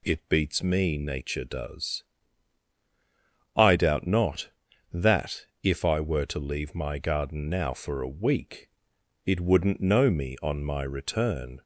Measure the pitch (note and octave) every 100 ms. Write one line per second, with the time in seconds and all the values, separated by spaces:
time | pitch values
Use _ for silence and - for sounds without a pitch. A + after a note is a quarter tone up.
0 | - D#2+ _ D#2+ D2 - F#2 F#2 F#2 D2
1 | D2 C2+ - - B1 B1+ A1+ - - -
2 | _ _ _ _ _ _ _ _ _ _
3 | _ _ _ _ _ - A2 F2+ E2 D2
4 | E2+ G#2+ F2 - - _ _ _ _ F2
5 | G#2 F#2+ - - - _ F#2+ E2+ E2+ D#2
6 | D#2 D2+ C#2+ - C#2+ D2 D2 E2+ D2+ D2
7 | D#2+ D2+ C#2+ D2+ D2 F2+ C#2+ B1 - C#2
8 | C2 D2 A2+ C3+ - - _ _ _ _
9 | _ _ - F2+ F2 F#2 F#2+ F#2+ F#2+ G#2+
10 | C3+ D#2+ C2+ C2 D#2 D2 D2 C#2+ C2+ C#2
11 | - A2 A#2 C#2+ B1 C2